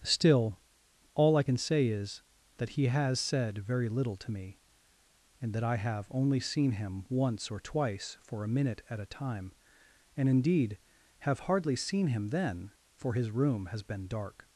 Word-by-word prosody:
Still, 120 Hz, -, +6 dB, 0.6 s
all 155 Hz, +1 st, +7 dB
I 145 Hz, -, +5 dB
can 130 Hz, -3 st, +2 dB
say 145 Hz, 0 st, +3 dB
is, 100 Hz, -3 st, -4 dB, 0.3 s
that 120 Hz, -3 st, -4 dB
he 145 Hz, -3 st, +1 dB
has 130 Hz, -1 st, +2 dB
said 120 Hz, -8 st, 0 dB
very 120 Hz, +3 st, -1 dB
little 120 Hz, -2 st, -1 dB
to 115 Hz, -, -9 dB
me; 95 Hz, -2 st, -9 dB, 0.8 s
and 115 Hz, -3 st, -4 dB
that 115 Hz, +1 st, -2 dB
I 120 Hz, +1 st, +1 dB
have 105 Hz, -2 st, -3 dB
only 135 Hz, 0 st, +3 dB
seen 135 Hz, +1 st, +1 dB
him 95 Hz, -2 st, -6 dB
once 130 Hz, -6 st, 0 dB
or 105 Hz, -, -6 dB
twice 130 Hz, -7 st, -3 dB
for 110 Hz, -3 st, -8 dB
a 105 Hz, -, -4 dB
minute 130 Hz, -2 st, 0 dB
at 115 Hz, -2 st, -7 dB
a 105 Hz, -, -7 dB
time, 100 Hz, -5 st, -7 dB, 0.6 s
and 135 Hz, -1 st, +3 dB
indeed 130 Hz, -, +4 dB, 0.4 s
have 140 Hz, -2 st, -1 dB
hardly 180 Hz, -7 st, +2 dB
seen 195 Hz, +8 st, +1 dB
him 105 Hz, -6 st, -1 dB
then, 105 Hz, -, -2 dB, 0.2 s
for 125 Hz, -, -3 dB
his 120 Hz, -2 st, 0 dB
room 120 Hz, -5 st, +1 dB
has 105 Hz, +3 st, -7 dB
been 100 Hz, -2 st, -8 dB
dark. 105 Hz, -1 st, -8 dB
120 Hz, 175 wpm, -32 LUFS, 105-135 Hz, 0.8 s, all